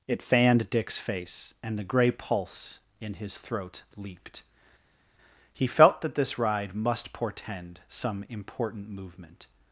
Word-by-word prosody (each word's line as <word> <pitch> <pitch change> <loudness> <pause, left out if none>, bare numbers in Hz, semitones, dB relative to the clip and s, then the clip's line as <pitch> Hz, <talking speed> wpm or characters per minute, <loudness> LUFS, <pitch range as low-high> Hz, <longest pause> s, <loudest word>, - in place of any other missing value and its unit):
It - - -2
fanned 120 -2 +5
Dick's 115 -2 0
face 90 -2 -5
and 110 -1 -5
the 105 - -5
grey 125 +4 +4
pulse - - -5 0.2
in 105 -2 -8
his 100 -2 -8
throat 95 -6 -7
leaped. 100 -3 -13 1.1
He 130 - 0
felt 155 +5 +8
that 160 - -4
this 140 -3 -1
ride 105 -4 -1
must 120 +2 -1
portend 95 -6 -8
some 100 -5 -4
important 110 -1 -7
movement. 90 -4 -14
105 Hz, 135 wpm, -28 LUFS, 95-120 Hz, 1.1 s, felt